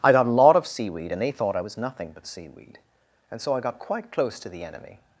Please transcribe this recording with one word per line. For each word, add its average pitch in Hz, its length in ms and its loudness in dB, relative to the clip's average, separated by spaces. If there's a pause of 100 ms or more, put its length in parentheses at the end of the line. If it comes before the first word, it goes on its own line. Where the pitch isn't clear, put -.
I 135 80 8
got 127 140 6
a 120 60 0
lot 131 240 8
of 175 100 2
seaweed, 85 460 -8
and 90 100 -4
they 131 100 -2
thought 101 240 -4
I 90 60 -2
was 104 160 -10
nothing 110 360 -8
but 85 120 -20
seaweed; - 540 -18 (500)
and 113 100 -12
so 139 140 -4
I 131 60 -2
got 120 180 -6
quite 214 340 -8
close 123 280 -2
to - 100 -14
the 87 140 -12
enemy." - 380 -16 (200)